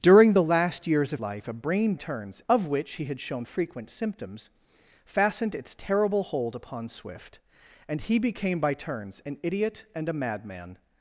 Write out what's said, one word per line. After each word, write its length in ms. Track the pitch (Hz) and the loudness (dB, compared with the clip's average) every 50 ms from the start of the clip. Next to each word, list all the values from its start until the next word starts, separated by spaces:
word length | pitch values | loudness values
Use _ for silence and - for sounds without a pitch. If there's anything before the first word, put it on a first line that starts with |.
During 320 | - 170 190 214 226 226 | 10 12 12 12 12 10
the 120 | 202 190 170 | 8 6 4
last 440 | 156 170 165 175 175 - - - | 4 4 2 2 0 -2 -6 -2
years 240 | 165 156 147 143 131 | 2 2 2 2 0
of 100 | 147 | -2
life 300 | 120 110 101 101 104 - | -6 -6 -6 -6 -8 -8
a 60 | - 117 | -8 -10
brain 420 | 117 - 147 180 202 220 220 190 | -6 -4 -2 0 0 2 0 0
turns, 460 | 139 - - 143 113 104 98 - - - | -2 -4 -8 -6 -6 -8 -10 -12 -12 2
of 200 | - 247 240 190 | 2 2 2 2
which 260 | 151 143 139 160 - - | 0 -2 -2 -2 -4 -8
he 100 | - 151 | -8 -6
had 160 | 131 143 127 | -6 -6 -8
shown 240 | - - 143 123 120 | -6 -6 -6 -6 -6
frequent 460 | - - 190 170 170 - 127 110 - | -6 -4 -4 -4 -4 -6 -14 -14 -12
symptoms, 600 | - - 226 220 196 - 110 92 101 107 - - _ _ _ _ _ _ _ _ _ _ _ | -8 -6 -6 -6 -6 -6 -12 -12 -12 -14 -16 -18 _ _ _ _ _ _ _ _ _ _ _
fastened 500 | - - 202 196 214 208 - 233 220 - | -4 0 2 2 2 2 -2 -4 -4 -4
its 220 | - - - - | -6 -8 -10 -12
terrible 480 | - - - 196 202 214 202 202 202 185 | -12 -4 0 2 2 2 2 0 -2 -2
hold 320 | - - 139 120 117 110 | -2 -2 -2 -2 -2 -6
upon 320 | 120 - - 135 120 113 | -10 -12 -12 -10 -10 -10
Swift, 520 | 113 - - - 101 87 87 - - - - _ _ _ _ - - - _ _ | -10 -12 -12 -12 -14 -14 -14 -18 -20 -20 -20 _ _ _ _ -20 -20 -20 _ _
and 140 | - 151 151 | -8 -6 -6
he 180 | - - 226 | -2 0 0
became 420 | 240 220 247 202 - - 185 180 165 | 2 2 0 -4 -2 -2 -2 0 0
by 140 | 147 147 143 | 0 -2 -2
turns 460 | - - 165 139 113 101 98 98 - _ | -2 -6 -8 -6 -6 -8 -10 -14 -12 _
an 120 | 143 143 - | -10 -10 -6
idiot 420 | - 170 185 196 214 220 214 - - _ _ | -4 -4 -2 -2 -2 -2 -4 -8 -20 _ _
and 140 | 160 160 | -6 -6
a 60 | 165 160 | -4 -4
madman. 640 | 147 131 120 107 101 110 104 95 90 87 90 92 _ _ _ _ _ | -4 -4 -4 -4 -6 -8 -12 -12 -12 -12 -14 -16 _ _ _ _ _